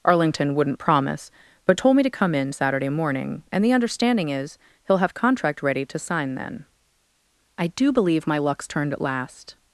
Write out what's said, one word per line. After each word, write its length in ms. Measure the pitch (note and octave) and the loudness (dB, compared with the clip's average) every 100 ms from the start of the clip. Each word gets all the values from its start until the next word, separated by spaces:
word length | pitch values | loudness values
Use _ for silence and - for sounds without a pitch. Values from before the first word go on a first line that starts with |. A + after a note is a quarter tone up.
Arlington 520 | - F3 D#3+ - C#3+ | 4 4 2 0 0
wouldn't 240 | C#3+ D3 C3 | 0 0 0
promise, 520 | - D3 C#3 D3+ - _ _ _ | 2 2 2 -6 -12 _ _ _
but 120 | - F#3 | 0 4
told 180 | C4 | 4
me 80 | C4+ | 4
to 60 | C4+ | 2
come 240 | - F#3 | 0 0
in 200 | D3 C3+ | 0 -2
Saturday 380 | - C3+ C3+ C#3 | -2 -2 0 -2
morning, 540 | D3 D#3 C3+ C#3 D3 - | -2 -2 -2 -6 -10 -6
and 120 | F#3 | 0
the 80 | A3 | 2
understanding 580 | B3+ A#3 - A#3 A#3 D#3 | 2 0 0 0 0 -2
is 280 | C#3 C#3+ - _ _ - | -4 -8 -14 _ _ 0
he'll 100 | F#3+ | 2
have 160 | F#3 | 2
contract 480 | - A#3+ C4 D3+ D3 | 2 0 2 0 -2
ready 240 | C#3 C3+ C#3 | -2 -2 -4
to 140 | D#3 | -8
sign 360 | - E3+ C#3 C3 | -4 -4 -4 -6
then. 300 | - - - _ _ _ _ _ _ _ _ - | -10 -12 -16 _ _ _ _ _ _ _ _ -6
I 100 | E3+ | -6
do 240 | - C4+ | 0 2
believe 340 | B3+ F#3 D#3+ D#3+ | 2 2 0 0
my 120 | D3+ | 0
luck's 300 | C#3+ C#3 - | 0 -2 -6
turned 260 | D#3 D3 | -4 -4
at 80 | C#3 | -4
last!" 540 | C#3+ C3 B2+ - - - _ | -4 -4 -8 -14 -20 -20 _